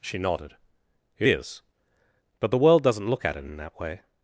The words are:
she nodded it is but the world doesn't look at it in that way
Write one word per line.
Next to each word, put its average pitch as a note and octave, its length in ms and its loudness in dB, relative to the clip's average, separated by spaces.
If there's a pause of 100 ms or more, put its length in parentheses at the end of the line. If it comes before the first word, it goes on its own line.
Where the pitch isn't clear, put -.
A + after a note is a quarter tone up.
she - 160 -10
nodded F2+ 380 -4 (640)
it A#2 120 2
is E2+ 380 -2 (760)
but A2 120 -2
the B2+ 80 2
world D#3 240 6
doesn't G#2+ 260 0
look B2+ 160 -4
at D2 120 -4
it C#2+ 80 -12
in D2 120 -12
that D2+ 220 -14
way E2 220 -8 (220)